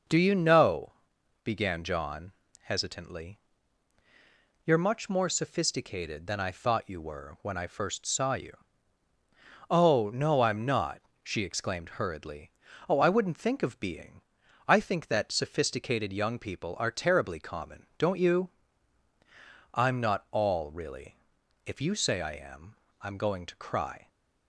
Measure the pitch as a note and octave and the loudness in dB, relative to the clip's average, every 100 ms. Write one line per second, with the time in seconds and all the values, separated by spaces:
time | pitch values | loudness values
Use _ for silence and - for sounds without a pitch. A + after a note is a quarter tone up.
0 | _ D#3+ F#3 G3 E3 E3 A#2+ D#2 - _ | _ 4 4 4 8 8 8 4 -6 _
1 | _ _ _ _ - G#2 G2+ E2 E2 E2+ | _ _ _ _ -6 0 0 0 -2 -2
2 | D2 D2+ F2+ _ _ _ - G2+ F#2 - | -2 -8 -12 _ _ _ -6 -4 -4 -10
3 | F2 E2+ E2+ G#2 _ _ _ _ _ _ | -12 -12 -12 -16 _ _ _ _ _ _
4 | _ - _ _ _ _ - D#3+ F#3 A3+ | _ -20 _ _ _ _ 2 2 2 -2
5 | - F#3 F3+ - D3+ - E3 C3+ - F2+ | -2 -2 0 -2 -4 -2 -2 -4 -8 -8
6 | D#2+ D2+ F2 G#2 F#2 - B2 A#2 - F2 | -8 -8 -6 -4 -4 -2 0 0 -2 -10
7 | D#2 C#2+ C#2 - G#2 F#2 F2 - G2 - | -10 -10 -14 -10 -8 -6 -8 -6 -6 -6
8 | - - C3+ A2+ - - _ _ _ _ | -6 -2 0 -2 -6 -18 _ _ _ _
9 | _ _ _ _ - - - E3+ E3+ C3+ | _ _ _ _ -20 -20 0 4 6 6
10 | G#2 B2 D3+ C#3+ A#2 G#2 A#2 B2+ D2 - | 2 -2 2 4 4 2 0 0 0 -6
11 | _ _ - A#2+ F#2 - - F2+ E2+ - | _ _ -6 -4 -2 -4 -4 -6 -8 -6
12 | G2+ D2+ D#2 D2 D2 _ - - - C#3+ | -4 -4 -10 -12 -16 _ -20 -20 0 4
13 | E3 G#3+ F#3+ D3+ - C4+ C#3+ - G2 D2 | 6 4 0 -2 -2 0 -4 -2 -6 -6
14 | D2 - _ _ _ _ - F#3+ - F3 | -12 -20 _ _ _ _ 4 4 4 -4
15 | - G#2+ - - - - C#3+ B2+ - A#2 | 0 -2 0 -2 -2 0 0 -2 -2 -2
16 | G#2 G2 G#2 A#2+ G#2+ F2+ E2+ - A2+ - | -2 -2 -2 -4 -8 -6 -8 -2 -4 0
17 | F3 F3+ G2 D#2+ - E2+ D2+ D2+ _ _ | 2 4 2 -6 -8 -8 -8 -14 _ _
18 | D#3+ F#3 F3 F3 F#3+ _ _ _ _ _ | 0 4 4 4 0 _ _ _ _ _
19 | _ _ _ - - - _ - B2+ B2+ | _ _ _ -20 -20 -20 _ 0 0 2
20 | A#2 G2 _ G#2+ G#2 F2 D2+ D2+ D#2 C2 | 0 0 _ 0 2 0 -4 -8 -10 -10
21 | D#2+ _ _ _ _ _ - - D3 G#3 | -14 _ _ _ _ _ -12 -4 -4 -2
22 | - G2 D#2 D2 C#2 C#2 F2 - _ _ | -2 -2 -4 -8 -14 -16 -20 -20 _ _
23 | G2+ G2 G#2+ F#2 F2 - - G#2+ C#2 - | -10 -2 -2 -2 -8 -14 -6 -4 -4 -8
24 | - _ _ _ | -18 _ _ _